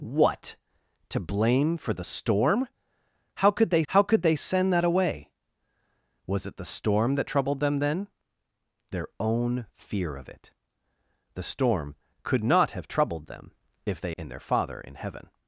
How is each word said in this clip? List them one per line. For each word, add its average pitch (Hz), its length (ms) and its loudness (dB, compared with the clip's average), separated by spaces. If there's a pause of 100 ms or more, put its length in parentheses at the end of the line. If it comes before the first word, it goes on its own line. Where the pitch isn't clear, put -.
"What! 123 540 0 (540)
To - 100 -2
blame 120 580 2
for 147 160 -4
the 160 100 -6
storm? 151 680 0 (680)
How 202 160 4
could 202 180 2
they 165 180 4
how 202 160 4
could 196 180 2
they 160 140 4
send 185 380 0
that 170 100 2
away?" 170 480 0 (960)
"Was 98 180 0
it 101 120 -8
the 90 80 -8
storm 110 500 0
that 143 140 -2
troubled 139 320 -2
them 143 180 0
then? 151 300 -2 (840)
Their 87 180 -4 (100)
own 120 540 0
fear 87 420 -4
of 67 140 -12
it. - 240 -20 (800)
The 92 100 -6
storm 87 540 0 (260)
could 123 180 0
not 151 300 2
have 90 160 -10
troubled 87 400 -2
them 53 240 -14 (340)
if 95 140 -2
they 87 160 -4
in 78 140 -10
their 64 100 -10
Father 73 400 -2
in 69 160 -14
heaven." - 360 -10 (160)